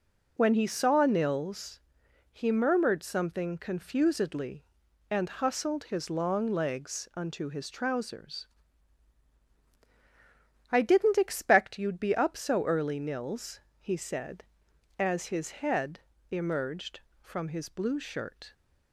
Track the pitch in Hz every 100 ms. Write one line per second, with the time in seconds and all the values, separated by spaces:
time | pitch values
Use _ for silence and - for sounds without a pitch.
0 | _ _ _ - 220 220 214 - 254 294
1 | 285 190 147 139 165 202 - - _ _
2 | _ _ _ - 226 220 247 359 302 175
3 | - 190 175 185 175 175 - 180 - 262
4 | 320 285 180 143 131 143 _ _ _ _
5 | _ 208 185 - 262 - 311 302 - 180
6 | - 165 175 196 226 185 151 131 143 -
7 | - - 170 - 147 143 - - 254 254
8 | - - - - - _ _ _ _ _
9 | _ _ _ _ _ _ _ _ _ _
10 | _ _ - _ _ _ _ 247 233 370
11 | 440 415 381 - - 196 - - 202 180
12 | 202 202 302 - - 220 151 160 147 143
13 | 147 135 123 233 - - _ _ - 180
14 | - 143 127 180 - _ _ _ _ -
15 | 190 175 - 175 160 - - 196 135 165
16 | _ _ _ 180 170 156 131 170 - -
17 | _ _ - 180 160 165 147 - 214 285
18 | - - 113 _ - _ _ _ _